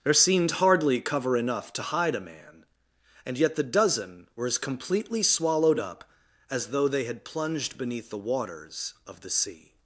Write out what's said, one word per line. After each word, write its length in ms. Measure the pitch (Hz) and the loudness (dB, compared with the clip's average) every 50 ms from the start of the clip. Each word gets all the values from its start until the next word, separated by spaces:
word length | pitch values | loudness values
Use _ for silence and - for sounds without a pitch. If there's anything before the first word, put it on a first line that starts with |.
| _ | _
There 100 | 147 151 | 4 4
seemed 360 | - - 190 190 185 170 170 - | 6 6 6 6 4 4 2 2
hardly 460 | - 180 190 185 170 156 143 127 120 | 4 6 6 6 6 6 2 2 2
cover 380 | - - 151 139 127 131 127 | 0 -2 -2 -2 0 2 0
enough 340 | 120 120 123 120 104 - - - | 2 0 0 -2 -4 -6 -8 -10
to 100 | - - | -8 -6
hide 320 | - 151 165 175 165 135 | -4 -2 0 0 0 0
a 60 | 104 | -2
man, 440 | 92 85 80 78 82 - 80 82 - _ _ _ _ _ _ _ _ _ _ - _ | -6 -10 -16 -18 -20 -20 -20 -20 -20 _ _ _ _ _ _ _ _ _ _ -14 _
and 140 | 131 127 | -8 0
yet 180 | 123 156 151 151 | 2 0 2 2
the 80 | 151 143 | -2 -4
dozen 640 | 123 120 202 220 185 - 117 98 92 90 87 87 _ _ | 0 2 2 4 4 2 -2 -6 -10 -14 -20 -20 _ _
were 120 | - 120 | -6 -4
as 100 | 123 - | -4 -2
completely 640 | - - 143 131 127 - - 180 208 226 - 233 220 | -4 -4 -4 -6 -6 -4 -2 -2 -2 -2 -4 -4 0
swallowed 580 | 202 - - - 160 160 160 156 160 160 156 123 | 0 0 0 2 0 0 2 4 4 4 4 2
up 260 | 104 92 85 - - _ _ _ _ _ _ _ _ _ | -2 -6 -10 -14 -20 _ _ _ _ _ _ _ _ _
as 180 | 135 127 104 | -6 -6 -4
though 200 | 104 127 143 143 | -4 -2 0 0
they 160 | 139 135 139 120 | 2 0 0 -2
had 200 | 117 117 117 _ | -4 -8 -10 _
plunged 540 | - - 156 156 160 165 151 123 - - | -10 -8 -6 -4 -4 -4 -4 -6 -6 -6
beneath 320 | - 131 123 120 117 107 - | -6 -6 -6 -6 -8 -8 -8
the 80 | 107 | -10
waters 760 | 104 98 113 127 135 117 92 85 78 78 78 - - - - - _ _ | -8 -4 -2 -2 -2 -2 -6 -8 -14 -16 -14 -12 -10 -10 -10 -12 _ _
of 160 | - 92 87 | -18 -18 -16
the 80 | - 92 | -10 -4
sea. 440 | - - - 104 85 80 80 _ _ _ _ | -2 -2 -2 -2 -6 -16 -20 _ _ _ _